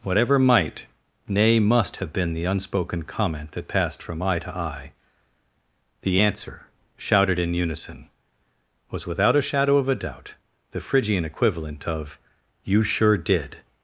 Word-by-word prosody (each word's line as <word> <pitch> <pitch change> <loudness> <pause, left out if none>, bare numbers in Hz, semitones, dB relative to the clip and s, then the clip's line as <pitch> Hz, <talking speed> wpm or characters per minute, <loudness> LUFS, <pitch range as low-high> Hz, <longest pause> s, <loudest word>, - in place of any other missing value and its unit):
whatever 120 +9 +3
might, 120 -11 +3 0.4
nay, 110 +3 +4
must 110 -2 +2
have 85 -5 -7
been 90 -3 -1
the 80 +1 -4
unspoken 95 -2 -2
comment 80 -5 -4
that - - -8
passed - - -1
from 80 0 -8
eye 95 -2 0
to 85 - -9
eye, 80 -5 -7 1.1
the 95 0 +2
answer 105 -1 -1 0.3
shouted 100 -2 +2
in 85 -1 -1
unison, 85 -3 -4 0.8
was - - -6
without - - +2
a 145 - +5
shadow 140 0 +2
of 135 -2 +1
a 135 - +2
doubt - - -10 0.4
the - - -5
Phrygian 105 -10 +1
equivalent 80 -2 -2
of 80 -2 -5 0.5
"You 105 +3 +3
sure 110 0 +3
did!" 85 -5 -1
95 Hz, 150 wpm, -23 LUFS, 85-110 Hz, 1.1 s, a